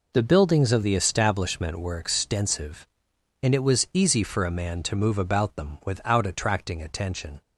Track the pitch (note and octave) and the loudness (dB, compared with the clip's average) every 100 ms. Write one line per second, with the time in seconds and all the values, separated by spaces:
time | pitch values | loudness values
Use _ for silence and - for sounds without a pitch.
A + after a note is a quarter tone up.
0 | _ B2+ A2+ F3+ F#3 D#3+ B2+ A#2+ G#2 F#2+ | _ -2 4 4 6 4 4 4 2 2
1 | - - G#2+ G2 F2+ - E2+ E2+ F2 E2+ | 0 2 2 2 -4 -4 -6 -4 -6 -8
2 | - - - G#2 G2+ - D2+ D#2 - _ | -4 -4 -2 -2 -2 -4 -8 -14 -20 _
3 | _ _ _ _ C3+ C3+ C3+ B2+ - F#3 | _ _ _ _ 0 2 2 0 0 0
4 | F#3+ A2+ F#2+ - F2 F2 F2 F2 - G2+ | 2 2 0 -2 -2 -2 -4 -6 -4 0
5 | G#2+ G2+ F2+ G2+ G#2 - D2 D2+ - F#2+ | 0 0 0 0 0 -4 -10 -8 -8 -6
6 | - A#2 G2 - A2 G2 - E2+ D#2+ - | 0 0 0 -4 -2 -2 -4 -10 -10 -6
7 | G2 F#2+ D2+ D2 _ | -4 -4 -10 -16 _